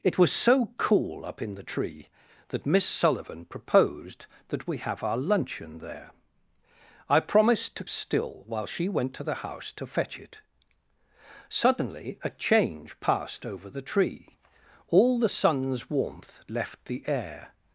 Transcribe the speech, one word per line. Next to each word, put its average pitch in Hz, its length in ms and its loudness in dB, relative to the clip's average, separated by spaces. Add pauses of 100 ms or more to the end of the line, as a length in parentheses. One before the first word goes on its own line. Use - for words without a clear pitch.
It 185 140 2
was 175 160 6
so 254 440 4
cool 85 480 2
up 87 160 -8
in 104 140 -6
the 98 80 -14
tree 82 440 -4 (400)
that - 180 -6
Miss 185 200 4
Sullivan 90 600 0
proposed 90 800 2 (220)
that - 200 -4
we 151 120 -4
have 104 240 -4
our 110 140 0
luncheon 127 600 -2
there. 78 340 -12 (960)
I 147 120 6
promised 214 560 4
to - 140 -8
still - 560 -2
while 110 200 -4
she 170 220 -4
went 131 280 0
to 143 80 -10
the 147 120 -4
house - 380 -10
to - 140 -8
fetch - 320 -4
it. - 200 -18 (1080)
Suddenly 123 760 0
a - 60 -2
change 87 680 0
passed 110 460 -2
over 98 240 -8
the 135 120 -8
tree. - 560 -2 (500)
All 240 320 6
the 233 100 2
sun's 135 600 0
warmth 87 580 -4
left - 380 -6
the 127 220 -6
air. 90 440 -4 (240)